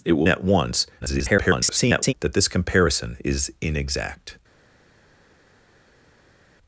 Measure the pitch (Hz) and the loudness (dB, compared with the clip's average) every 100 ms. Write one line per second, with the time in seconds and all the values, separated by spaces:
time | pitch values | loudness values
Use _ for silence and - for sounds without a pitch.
0 | 85 80 85 - 92 98 62 60 - - | 0 2 2 2 2 2 2 -2 -4 -8
1 | 65 67 - 104 - 67 - - 127 - | -4 -4 2 2 2 2 0 2 2 2
2 | - - 80 - - 98 87 95 85 - | 0 -2 -2 0 0 0 0 2 2 0
3 | 58 58 - 69 - - 80 76 71 69 | -6 -8 -4 -4 -4 -6 -6 -4 -4 -6
4 | 50 - - - _ _ _ _ _ _ | -8 -12 -18 -20 _ _ _ _ _ _
5 | _ _ _ _ _ _ _ _ _ _ | _ _ _ _ _ _ _ _ _ _
6 | _ _ _ _ _ _ | _ _ _ _ _ _